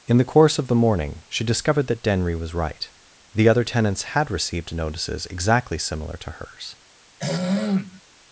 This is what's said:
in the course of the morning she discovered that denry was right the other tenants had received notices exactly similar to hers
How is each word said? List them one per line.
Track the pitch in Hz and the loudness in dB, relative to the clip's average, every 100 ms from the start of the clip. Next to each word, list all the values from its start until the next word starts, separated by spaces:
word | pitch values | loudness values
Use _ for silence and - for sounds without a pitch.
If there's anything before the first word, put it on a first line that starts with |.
| - | 4
in | 120 | 2
the | |
course | 120 151 156 - | 6 6 6 4
of | 131 | 0
the | |
morning | 120 117 98 71 69 - | 2 4 2 -2 -8 -10
she | - | -6
discovered | 113 113 - 147 131 | -2 0 0 0 0
that | 113 | -2
denry | 110 98 87 | 0 2 0
was | 82 82 | -2 -4
right | 85 80 - - _ _ _ _ | -4 -4 -6 -14 _ _ _ _
the | 107 110 | 4 6
other | 113 | 6
tenants | 113 120 107 95 - 147 | 2 0 0 -2 -2 -2
had | 147 | -2
received | 90 - 85 80 | -4 -4 -6 -6
notices | 82 80 78 - 78 - | -6 -4 -6 -8 -8 -8
exactly | 87 92 120 - 80 | -4 2 2 0 -6
similar | - 78 76 78 | -6 -6 -8 -10
to | - | -12
hers | - - - - - _ _ _ _ 147 170 185 202 214 190 - - _ _ _ | -14 -16 -16 -18 -18 _ _ _ _ -6 -4 0 0 0 -2 -2 -18 _ _ _